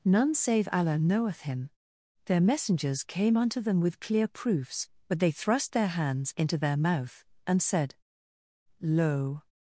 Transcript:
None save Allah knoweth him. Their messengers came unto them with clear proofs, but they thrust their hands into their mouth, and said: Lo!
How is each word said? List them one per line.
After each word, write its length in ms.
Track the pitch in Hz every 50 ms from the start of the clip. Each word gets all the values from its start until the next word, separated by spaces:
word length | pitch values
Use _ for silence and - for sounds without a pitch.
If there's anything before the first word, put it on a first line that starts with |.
| _
None 300 | 190 185 208 262 302 311
save 340 | - - 247 226 220 202 -
Allah 260 | - 180 175 160 151 156
knoweth 440 | 156 165 190 226 233 214 165 -
him. 280 | - 143 127 127 127 139 _ _ _ _ _ _ _ _ _ _ _
Their 140 | - 185 170
messengers 640 | 175 202 277 311 - - 185 147 - 139 135 139 -
came 320 | - - 175 202 226 226
unto 240 | 226 240 233 - 254
them 200 | 208 226 196 175
with 200 | 170 175 170 _
clear 280 | - - 214 214 220 214
proofs, 600 | _ - - 254 202 147 127 - - - - - - - _ _
but 120 | 185 160
they 120 | 180 170
thrust 400 | 147 - - 214 226 269 - -
their 160 | - 240 214 185
hands 440 | 170 175 156 139 131 135 139 - -
into 200 | - 160 147 170
their 200 | 151 156 147 143
mouth, 480 | 147 156 175 180 143 123 127 - - _ _ - - _
and 160 | - 185 185
said: 340 | - - - 170 143 131 - _ _ _ _ _ _ _ _ _ _ _ _ _ _ _ _ _
Lo! 600 | - 160 156 165 165 156 143 139 135 135 143 151 _ _ _ _